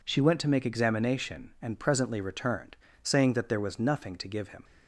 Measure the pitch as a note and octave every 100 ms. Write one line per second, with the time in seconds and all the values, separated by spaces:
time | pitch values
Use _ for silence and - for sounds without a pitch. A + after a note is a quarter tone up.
0 | - - C#3+ E3 D3 C#3 B2 A2+ A#2 A2
1 | A#2 C3 - C#3 B2+ - A#2+ G#2+ - C3
2 | A#2+ A2+ F#2+ - B2+ G#2+ - - - _
3 | - C#3+ C3 A#2 - G#2+ G2+ - A#2+ D3
4 | G2 F2+ F#2+ G#2 G2 F#2 - _